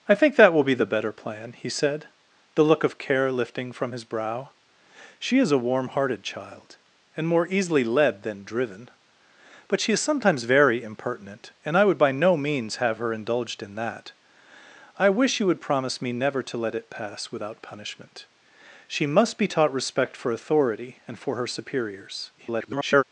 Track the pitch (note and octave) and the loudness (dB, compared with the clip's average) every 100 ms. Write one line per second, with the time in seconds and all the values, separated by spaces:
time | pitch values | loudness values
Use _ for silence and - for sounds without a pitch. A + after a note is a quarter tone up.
0 | - - D4+ - G3+ D#3+ C3+ A#2+ G#2 A2 | 2 4 4 8 8 8 2 2 2 0
1 | A2 - A2+ G#2+ A#2 - B2+ - D3 D3+ | -2 -6 -12 -10 -14 -12 -8 -2 -2 -2
2 | - _ _ _ _ - D#3 D#3 C#3 - | -12 _ _ _ _ 2 4 4 2 -4
3 | - C3+ C3+ B2+ A#2 - B2+ A#2+ B2+ B2 | -2 0 2 0 -4 -6 -10 -8 -8 -8
4 | A2+ A#2 A2 A#2+ C3+ _ _ _ _ - | -8 -6 -4 -6 -10 _ _ _ _ -20
5 | - _ - B3+ G#3+ C#3+ A#2+ C3 B2+ C#3+ | -20 _ 0 2 4 2 2 -2 -2 -2
6 | C3+ G#2+ - - G2 G2+ _ - _ _ | -2 -4 -8 -12 -14 -18 _ -20 _ _
7 | _ - E3 E3+ F3 F#3+ F3+ D3+ A2+ B2+ | _ -6 0 0 2 -2 2 2 2 2
8 | C#3+ G2+ G#2+ G2+ F#2+ A2 B2 F#2+ B2+ _ | 2 0 -8 -8 -8 -4 -4 -8 -20 _
9 | _ _ _ _ - - _ G3 - E3+ | _ _ _ _ -20 -20 _ -2 0 0
10 | - D4+ G3+ C#3+ A#2 C3+ C#3+ A#2+ A2 G#2 | 0 2 2 2 2 6 6 4 -6 -10
11 | B2 A#2+ G2+ G2+ - _ D3+ E3+ G#3 D3+ | -8 -8 -12 -18 -20 _ -2 2 2 4
12 | C#3+ C3+ F3+ E3 C#3+ C#3+ A2 - B2 A2 | 2 4 2 2 0 -4 -6 -2 -2 -2
13 | A#2 A2 G#2+ A#2+ A#2 - G2+ G2+ A2+ D2+ | -4 -4 -2 -2 -4 -10 -10 -8 -8 -8
14 | - _ _ _ _ - - - - - | -18 _ _ _ _ -20 -20 -20 -20 2
15 | G3 G3 C4 - G3 D3 - C#3 C3 - | 2 4 0 2 0 0 0 -2 -2 -6
16 | B2+ A#2+ C3+ C3+ A#2+ A#2+ A2+ A2 - - | -6 -2 -2 -2 -6 -4 -4 -4 -8 -12
17 | G#2+ G#2 - A2+ G#2+ A#2 - G#2+ G#2+ - | -12 -12 -12 -10 -10 -12 -16 -14 -14 -14
18 | - - - _ _ _ - - _ - | -20 -20 -20 _ _ _ -20 -20 _ -4
19 | C#3+ D#3+ A#3 - G3 - D3+ C3 - - | 2 4 2 0 0 2 2 2 -2 -2
20 | B2+ - C3+ A2+ - D#3 C3 G#2 B2 - | -2 -2 -6 -6 0 2 2 -2 -10 -14
21 | - A2+ - A#2+ A#2+ - - C3+ A2 G2 | -16 -10 -6 -6 -6 -8 -6 -4 -4 -8
22 | G#2 - - _ - A2+ - C3+ - C#3+ | -14 -14 -14 _ -6 -6 -4 -6 4 4
23 | C3 | 6